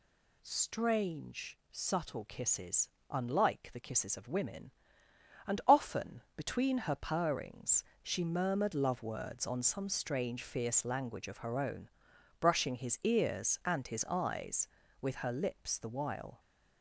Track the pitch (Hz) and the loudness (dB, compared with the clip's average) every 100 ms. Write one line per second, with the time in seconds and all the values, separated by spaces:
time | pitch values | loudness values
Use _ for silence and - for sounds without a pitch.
0 | _ _ _ _ - - - - 233 220 | _ _ _ _ -8 -4 -2 0 2 2
1 | 190 156 123 - - - _ - - 185 | 2 -4 -8 -10 -12 -14 _ -8 0 0
2 | - 117 104 - 120 - 90 - - _ | 0 -6 -6 -2 0 0 0 -2 -2 _
3 | _ 135 120 151 208 - - 127 - - | _ -2 0 4 4 2 -10 -12 -2 -2
4 | 101 - 98 180 139 - - _ _ _ | -2 -6 -2 -2 -2 -6 -14 _ _ _
5 | - - - - - 202 - 294 - - | -20 -20 -20 -12 -4 2 8 8 6 -4
6 | - 117 - - - - 269 262 185 143 | -4 -12 -12 -8 -2 0 2 2 0 -2
7 | - 160 165 120 50 - - - - - | 0 0 2 0 -4 -6 2 2 0 -16
8 | - - 170 170 190 196 208 147 135 127 | -4 0 2 2 2 2 2 4 2 2
9 | 110 113 - - - 123 - - 196 - | -2 -4 -6 -4 -2 2 2 0 -4 -4
10 | - 139 123 123 - 131 120 113 120 131 | 0 0 0 -4 -4 -2 2 2 0 -2
11 | 127 104 95 101 117 123 135 101 - _ | -2 -6 -8 -8 -4 -2 -2 -4 -12 _
12 | _ - - _ 165 165 139 127 127 - | _ -20 -20 _ 4 4 -2 -2 -4 0
13 | 214 233 139 98 - - - 160 - - | 2 4 4 0 -2 -2 -2 -2 -2 -6
14 | - 180 135 - - - - _ _ _ | -2 0 0 -2 -4 -6 -6 _ _ _
15 | 135 - 127 123 185 - - - 113 123 | -4 -2 -4 0 -2 -4 -8 -6 -6 -4
16 | 143 - - 117 _ _ _ _ | -4 -4 -10 -14 _ _ _ _